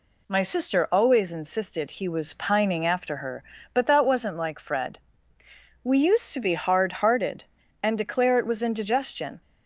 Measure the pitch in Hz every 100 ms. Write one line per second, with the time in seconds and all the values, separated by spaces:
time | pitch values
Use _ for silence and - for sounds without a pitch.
0 | _ _ _ 196 185 349 - 190 160 185
1 | 240 247 185 165 151 220 208 - 147 -
2 | 185 165 151 - - 208 202 165 165 180
3 | - 143 131 123 - - - 247 247 294
4 | 262 254 226 165 160 147 - 139 127 -
5 | _ _ _ _ _ - - _ 247 269
6 | 311 453 - 269 208 165 - 185 185 -
7 | 214 247 175 - - _ _ _ 220 220
8 | 208 - 247 247 226 233 233 226 202 254
9 | 269 - 143 160 _ _